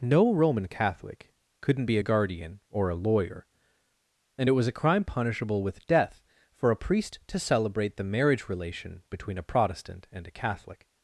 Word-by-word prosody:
No 175 - +6
Roman 155 - +3
Catholic - - -4 0.3
couldn't 135 -2 +1
be 115 -3 +2
a 105 - +3
guardian 100 -4 -1
or 100 -3 -1
a - - -2
lawyer, 100 +1 -1 0.9
and 130 0 +2
it - - +6
was 125 -3 +4
a 125 - 0
crime 170 +7 +3
punishable 115 - -2
with 95 -1 -7
death - - +3 0.3
for 120 - +2
a 110 - +1
priest 200 - -2
to 195 - -3
celebrate 110 - 0
the - - -6
marriage 125 +5 +2
relation 90 0 -8
between 100 0 -9
a 90 - -7
Protestant 95 0 -2
and 90 -1 -13
a 90 - -18
Catholic. - - -7
110 Hz, 175 wpm, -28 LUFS, 95-130 Hz, 0.9 s, No